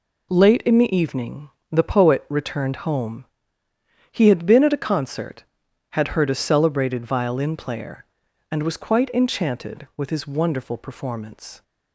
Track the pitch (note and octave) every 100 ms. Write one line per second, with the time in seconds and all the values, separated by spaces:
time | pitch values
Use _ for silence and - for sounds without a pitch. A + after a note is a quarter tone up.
0 | _ _ _ F3+ G3+ A#3 - A#3 A#3+ F#3
1 | D#3+ C3 A#2+ C3 D3 _ _ D#3+ - G#3
2 | F3 C3 _ D3 - D3 C3+ C3+ E3 C#3+
3 | A2+ A2+ - _ _ _ _ _ _ _
4 | _ - G#3+ F3+ E3+ A#3+ D4 D4 - F3+
5 | C3 - A2 - _ _ _ _ _ -
6 | D3 E3 C#3+ B2+ - D3+ D#3+ C#3 C3 B2
7 | A#2 B2+ A#2+ B2+ D3 D#3+ - A#2 - -
8 | _ _ _ _ _ D#3 D#3 - - A3+
9 | C4 B3 B3+ - D#3 B2 - - - -
10 | C#3+ D#3 - C#3 E3+ C#3 - A#2 - -
11 | C3+ A#2 G#2+ - - - _ _ _